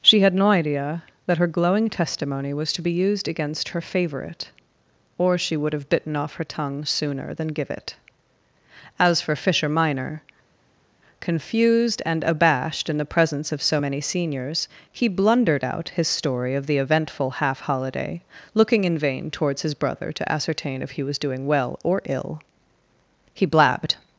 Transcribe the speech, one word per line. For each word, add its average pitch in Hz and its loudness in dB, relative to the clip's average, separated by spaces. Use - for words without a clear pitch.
She 214 6
had 190 6
no 196 4
idea 151 0
that 175 2
her 175 2
glowing 180 2
testimony 139 -4
was 151 -4
to - -8
be 170 0
used 196 0
against 156 -4
her 170 -4
favourite, 165 -6
or 180 2
she 170 -2
would 151 -2
have 143 -6
bitten 156 0
off 147 -4
her - -8
tongue 143 -6
sooner 143 -4
than 160 -4
give 147 -6
it: - -10
As 175 4
for 151 -2
Fisher 156 0
minor, 151 -2
confused 233 2
and 160 0
abashed 156 2
in 147 0
the 151 0
presence 151 0
of 147 -4
so 151 2
many 143 -2
seniors, 151 -4
he 240 0
blundered 196 4
out 131 -4
his 160 0
story 127 -2
of 139 -2
the 147 2
eventful 139 0
half 139 0
holiday, 135 -4
looking 214 4
in 170 2
vain 139 -2
towards 143 -2
his 151 -2
brother - -4
to - -6
ascertain 143 -2
if 131 -8
he 139 -6
was 139 -4
doing 131 -4
well 135 0
or 180 0
ill. 143 -4
He 196 2
blabbed 143 4